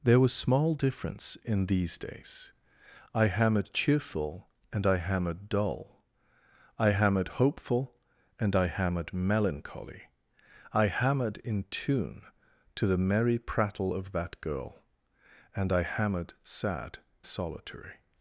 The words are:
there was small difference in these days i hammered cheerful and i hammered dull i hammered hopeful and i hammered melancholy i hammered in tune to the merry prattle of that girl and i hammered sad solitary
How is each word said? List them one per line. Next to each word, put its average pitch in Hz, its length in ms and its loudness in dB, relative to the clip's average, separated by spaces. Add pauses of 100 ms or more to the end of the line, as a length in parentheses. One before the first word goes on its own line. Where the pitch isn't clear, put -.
there 123 160 6
was 127 140 6
small 147 400 2
difference - 680 -4
in 98 240 0
these 92 320 0
days - 540 -12 (600)
i 110 140 4
hammered 107 440 2
cheerful 85 760 -2 (260)
and 101 140 0
i 95 100 4
hammered 90 500 -2
dull 101 560 -4 (760)
i 107 120 4
hammered 98 360 2
hopeful 131 680 0 (440)
and 101 160 0
i 92 120 4
hammered 87 460 -2
melancholy 92 880 -2 (720)
i 107 140 4
hammered 123 520 0
in 104 300 -2
tune 113 540 -2 (520)
to 110 120 2
the 95 100 4
merry 107 400 2
prattle 101 560 -2
of 95 200 -6
that 82 280 -6
girl 67 340 -6 (800)
and 95 160 0
i 90 120 4
hammered 95 580 -2
sad - 580 -4 (260)
solitary - 760 -8 (180)